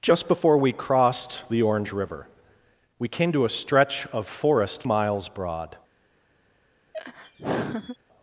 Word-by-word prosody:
Just 170 0 +3
before 170 -4 +5
we 135 -2 +3
crossed 125 -1 +1
the 115 +1 +1
Orange 105 -2 +1
River 100 -1 -7 0.7
we 120 - -4
came 170 +6 0
to 145 -6 +2
a - - 0
stretch 140 +3 +2
of 110 -5 -5
forest 150 -7 0
miles 105 -1 -1
broad. 85 -6 -8
120 Hz, 115 wpm, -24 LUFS, 105-140 Hz, 0.7 s, before